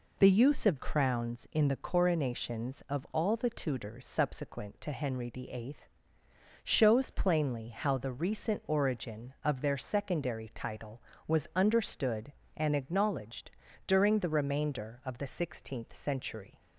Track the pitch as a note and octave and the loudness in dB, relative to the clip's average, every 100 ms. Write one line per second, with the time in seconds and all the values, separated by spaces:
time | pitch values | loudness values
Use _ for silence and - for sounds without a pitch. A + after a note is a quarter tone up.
0 | _ _ G3 F#3+ C4+ D4 G#3+ D3 - D#3 | _ _ 6 8 4 6 2 2 2 2
1 | C3 B2 A#2 A#2+ - D#3 D3 C3+ - F3 | 2 0 -2 -6 -4 0 2 0 0 2
2 | F3+ E3+ C3 A#2+ - A2+ A#2+ C#3 - C#3+ | 2 2 0 -2 -4 -4 -4 -8 -6 -6
3 | D3 D3 F3+ A3+ A#3+ - - C3+ G#2 A2+ | -2 -2 0 0 -2 -2 -4 -2 -6 -10
4 | - - C#3+ - D3 - G#2 - - B2 | -6 -2 -2 -2 -8 -8 -10 -8 -8 -4
5 | C#3+ B2+ A#2+ B2+ B2+ B2 A#2 D3 - _ | -4 -4 -6 -8 -8 -8 -8 -12 -18 _
6 | _ _ _ _ - - - - G#3+ A#3+ | _ _ _ _ -20 -16 -4 4 6 6
7 | C4 - G3 D#3+ D3 A#2 A2+ G#2+ D3 C3+ | 2 2 4 4 2 -2 -8 -4 0 0
8 | C3 B2 F3+ G#3+ - G#3 - D3+ C3+ B2 | -2 -2 -2 -2 -2 -2 0 2 2 0
9 | - G#2+ B2 - D3 C3+ C#3+ C#3 - G#3 | -6 -8 -12 -4 -2 0 -2 -2 -2 -2
10 | - E3+ C3 A2+ A2+ - A#2+ G#2+ G#2+ A2+ | 0 -2 -2 -4 -8 -8 -6 -6 -10 -14
11 | - - - D#3 - F#3 G3+ A3+ - - | -20 -16 0 0 2 2 4 4 0 -2
12 | C3 A2 B2 - - - D#3 D3 C3 F3+ | -2 -2 -6 -18 -20 -4 0 0 0 0
13 | G#3+ D3 G#2+ - - - - - - F#3+ | 0 -2 -8 -12 -14 -20 -20 -18 0 4
14 | G#3 G#3+ F3 D3+ C#3 C#3+ D3+ C3+ A2 A#2+ | 4 2 2 0 0 0 0 -2 -8 -8
15 | - B2 C#3 - E3+ - - B2+ A#3 - | -8 -6 -8 -4 -6 -6 -6 -6 -6 -8
16 | - C3+ - G#2+ G2 - _ | -4 -4 -4 -10 -14 -20 _